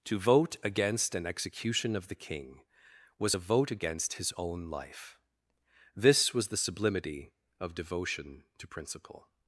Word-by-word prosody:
To 110 - -2
vote 130 - +5
against 105 +1 +1
an 85 - -4
execution 115 +6 -2
of 95 -2 -6
the - - -9
king 65 -4 -11 0.6
was 105 -1 +3
a 100 - +1
vote 115 +10 +2
against 80 -7 -2
his - - -2
own 85 -1 -6
life. 75 - -11 0.8
This 140 +2 +7
was 115 -4 0
the 105 - -6
sublimity 90 -11 -1 0.3
of 90 -2 -8
devotion 85 -5 -6
to - - -13
principle. - - -12
95 Hz, 145 wpm, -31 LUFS, 85-110 Hz, 0.8 s, This